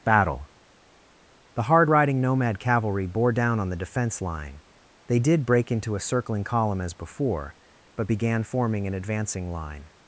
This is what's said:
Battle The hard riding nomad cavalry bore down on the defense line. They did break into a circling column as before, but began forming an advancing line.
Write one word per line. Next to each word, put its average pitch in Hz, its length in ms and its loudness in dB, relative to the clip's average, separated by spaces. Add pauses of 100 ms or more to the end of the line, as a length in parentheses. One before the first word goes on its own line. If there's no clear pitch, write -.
Battle 90 460 2 (1040)
The 120 100 -2
hard 156 280 6
riding 143 320 4
nomad 127 400 0
cavalry 107 460 2
bore 113 260 0
down 117 260 2
on 95 100 0
the 90 60 -2
defense 113 460 -4
line. 76 400 -6 (460)
They 120 120 2
did 147 260 2
break 120 280 2
into 107 240 -2
a 95 40 -4
circling 113 440 -4
column 107 360 -2
as 87 120 -6
before, 82 640 -6 (400)
but 110 120 -4
began 113 360 -2
forming 110 480 -2
an 95 60 -4
advancing 95 580 -4
line. 76 380 -10 (180)